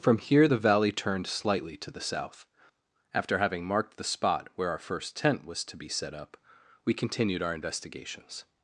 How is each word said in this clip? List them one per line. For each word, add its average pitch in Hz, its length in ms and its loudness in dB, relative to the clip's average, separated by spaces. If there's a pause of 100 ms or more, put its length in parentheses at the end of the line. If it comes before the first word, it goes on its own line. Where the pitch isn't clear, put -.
From 117 160 6
here 147 300 6
the 139 120 4
valley 104 360 4
turned 95 340 -2
slightly 82 480 -2
to - 160 -14
the - 80 -14
south. - 460 -8 (680)
After 98 240 0
having 90 280 0
marked 101 320 0
the 101 60 -10
spot - 520 0
where 90 140 0
our 80 80 -2
first - 360 -8
tent - 300 0
was 82 220 -8
to - 100 -16
be - 140 -14
set 71 240 -6
up, 76 240 -14 (480)
we 113 80 2
continued 101 480 0
our 85 120 -2
investigations. - 920 -10 (180)